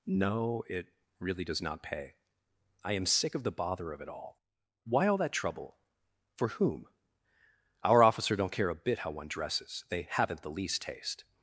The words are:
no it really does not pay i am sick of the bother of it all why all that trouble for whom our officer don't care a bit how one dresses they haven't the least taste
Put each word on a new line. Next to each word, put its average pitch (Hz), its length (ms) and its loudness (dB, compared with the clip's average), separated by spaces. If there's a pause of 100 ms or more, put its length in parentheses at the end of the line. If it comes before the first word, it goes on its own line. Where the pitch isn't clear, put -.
no 107 600 0
it 90 200 -6 (320)
really 90 240 -4
does 85 180 -4
not 76 220 -6
pay 71 320 -8 (680)
i 104 100 -2
am 95 120 0
sick - 300 0
of 139 80 -4
the 113 80 -2
bother 87 400 -4
of 71 100 -10
it 69 80 -10
all 69 320 -14 (440)
why 131 220 2
all 104 100 2
that 180 140 -2
trouble 71 460 -4 (580)
for 117 140 -2
whom 85 380 0 (960)
our 117 200 10
officer 110 340 6
don't 95 160 0
care 98 160 0
a 82 60 -2
bit 113 240 -2
how 80 120 -4
one 76 180 -8
dresses - 600 -6
they 87 140 -4
haven't 85 400 0
the 76 80 -6
least 90 300 -4
taste - 440 -10 (180)